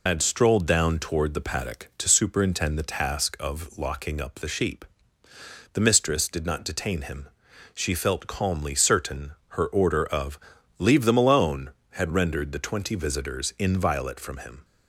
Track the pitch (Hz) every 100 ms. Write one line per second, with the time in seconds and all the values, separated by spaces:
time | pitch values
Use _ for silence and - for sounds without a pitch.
0 | 92 85 - - 117 110 85 82 82 82
1 | - 80 76 73 - 65 60 - - -
2 | - - 107 98 95 87 78 76 73 -
3 | 71 71 - - 71 73 85 - 69 69
4 | - 76 65 - 76 - - 64 - _
5 | _ _ _ - - - - - 110 104
6 | - 76 - 85 82 80 - 85 110 82
7 | 71 67 69 _ _ - - - - 90
8 | 107 90 - - 101 80 73 69 - 101
9 | - 69 71 - _ - 82 101 90 78
10 | 73 76 69 71 - - _ _ 117 147
11 | 113 120 123 139 82 69 67 _ _ -
12 | 87 85 87 73 71 76 - 107 95 107
13 | 78 73 69 64 64 - 98 95 90 71
14 | 65 - - 67 62 64 _ _